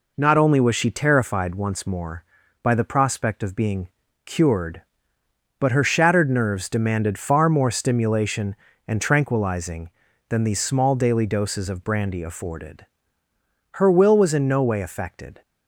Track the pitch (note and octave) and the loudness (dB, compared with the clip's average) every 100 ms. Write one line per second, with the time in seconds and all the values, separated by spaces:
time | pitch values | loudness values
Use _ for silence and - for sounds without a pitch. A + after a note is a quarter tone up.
0 | _ - D3 D3+ D#3 C#3 A#2+ A2+ A#2+ - | _ -2 2 4 6 6 4 2 -2 0
1 | D3 C#3+ A#2 G2+ F2+ F#2 G2+ F#2+ - F2+ | 2 2 2 -2 -4 -4 -6 -4 -6 -6
2 | E2 E2 _ _ _ _ A#2+ A#2 A#2 C#3+ | -6 -10 _ _ _ _ 0 0 0 0
3 | C3 - A2+ - G2+ F#2+ G#2+ F#2+ F2+ _ | 0 -2 -4 -4 -8 -2 -2 -2 -8 _
4 | _ _ - - D#3 G2+ E2 F2+ _ _ | _ _ -10 0 2 2 -4 -10 _ _
5 | _ _ _ _ _ _ C#3 C3+ C3+ - | _ _ _ _ _ _ 0 0 0 2
6 | E3 F3+ D3 B2+ A2 G2 - A#2 A2+ A2 | 4 4 2 0 0 -2 -4 -2 0 0
7 | G#2+ G2 - C#3+ E3 D3+ B2+ - C3+ A#2+ | -2 -4 0 2 4 2 0 0 -2 0
8 | A2 A2 G#2 - G2+ G2+ _ _ - G#2+ | 0 0 -2 -2 -6 -8 _ _ -6 -4
9 | - D3 C#3+ A#2 G2+ F2+ F2 E2 E2 _ | 0 0 0 -2 -2 -4 -8 -12 -14 _
10 | _ _ _ A2+ A2+ G2+ - C3+ C3 C3+ | _ _ _ -2 -2 -2 -2 0 0 2
11 | B2 A2+ A2 G#2 G#2 - F#2+ F#2 - G#2+ | 0 0 0 -2 -4 -6 -6 -8 -4 -4
12 | G2 F2+ E2 - F2 E2 D#2 - _ _ | -4 -6 -10 -10 -10 -10 -14 -20 _ _
13 | _ _ _ _ _ _ _ - G3 F3+ | _ _ _ _ _ _ _ 0 4 6
14 | G3+ G#3+ F#3 D3 C3+ C3+ B2+ G#2 F2 - | 6 6 4 2 0 2 0 -2 -4 -8
15 | F2 - C2 - _ _ | -10 -10 -18 -18 _ _